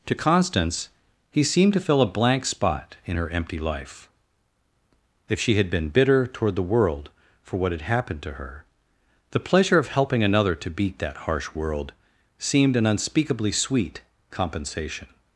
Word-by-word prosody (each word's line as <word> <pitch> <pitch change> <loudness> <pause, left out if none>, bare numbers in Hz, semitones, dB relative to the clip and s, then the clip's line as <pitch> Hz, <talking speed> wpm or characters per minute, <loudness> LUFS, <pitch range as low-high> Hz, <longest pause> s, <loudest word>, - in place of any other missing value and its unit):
To - - 0
Constance 155 - +1 0.4
he 150 - +2
seemed 180 +7 +5
to 185 - +2
fill 155 -7 +3
a 125 - +2
blank 130 +2 +2
spot - - -2
in 90 -3 -5
her 85 -1 -3
empty 85 0 -5
life. 75 -4 -7 1.2
If - - -2
she 115 - +2
had 100 -4 +2
been 85 -4 -2
bitter 135 - +5
toward 110 -4 -2
the 90 0 -3
world 75 -11 +1 0.3
for - - -7
what 95 -1 -1
had 85 -2 -7
happened 115 -3 -3
to - - -9
her, - - -14 0.7
the - - 0
pleasure 185 -1 +5
of 150 - +1
helping 135 -4 +1
another 100 -3 +3
to 90 - -9
beat 95 +3 -3
that - - -7
harsh - - -4
world 75 -3 -5 0.5
seemed 135 -2 +3
an 115 -2 +3
unspeakably 110 +1 0
sweet 120 - -1 0.3
compensation. 75 0 -6
105 Hz, 165 wpm, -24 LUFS, 85-135 Hz, 1.2 s, seemed